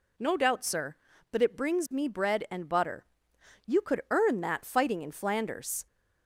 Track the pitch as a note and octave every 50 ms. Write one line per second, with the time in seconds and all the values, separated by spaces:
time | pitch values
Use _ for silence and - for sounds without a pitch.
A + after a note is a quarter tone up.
0 | _ _ _ _ A3 D4 F4+ D#4 C4+ B3+ B3+ - - - - E3 C#3+ C#3 D#3 _
1 | _ _ - - _ _ - G3 A#3+ - G3 F#3 C4 D4+ E4+ F4+ D#4+ - C4 C4+
2 | D4 C#4 G3+ F#3 F#3+ G3+ G#3+ G#3+ - - F#3 F3+ F3 D3 E3+ F3 F3 - - -
3 | _ _ _ _ _ _ _ _ _ - - _ _ - B3+ G4+ G4+ - C#4+ G3+
4 | - _ B3+ F4 A4+ G#4+ C4+ F#3 E3+ E3 E3 - - - - B3+ C4+ C4 G#3+ E3+
5 | D3 D3 - - - G3+ G#3 A3 A3 E3 - - - - - - - _ _ _
6 | _ _ _ _ _